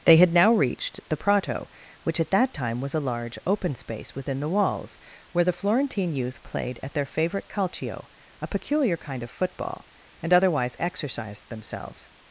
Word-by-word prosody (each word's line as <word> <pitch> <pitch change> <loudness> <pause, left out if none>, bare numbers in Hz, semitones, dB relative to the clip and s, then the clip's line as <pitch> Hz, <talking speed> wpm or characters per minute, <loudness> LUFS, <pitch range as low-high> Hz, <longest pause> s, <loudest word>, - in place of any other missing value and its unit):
They 165 -1 +11
had 175 0 +7
now 180 +6 +8
reached - - +1
the - - 0
Prato, 205 -1 +1 0.3
which 165 +1 0
at 165 - 0
that 250 +7 +4
time 120 -3 -2
was 140 +3 -2
a - - +3
large 120 -4 -3
open 185 -6 +1
space 115 -2 -5
within 135 0 -3
the 150 +2 -2
walls, 205 +4 0 0.3
where 175 0 +4
the 180 +1 +2
Florentine 200 - +1
youth 130 -2 -3
played 125 -1 -5
at 135 +3 -8
their 145 -2 +1
favourite 165 +7 -2
Calcio, 190 -3 -3 0.3
a - - -3
peculiar 280 - +1
kind 135 -6 -7
of 120 - -6
football, 185 +7 -4 0.3
and 165 +3 +2
otherwise 165 -9 +4
exercised 125 - -3
themselves. 110 -2 -5
165 Hz, 175 wpm, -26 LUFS, 130-190 Hz, 0.3 s, They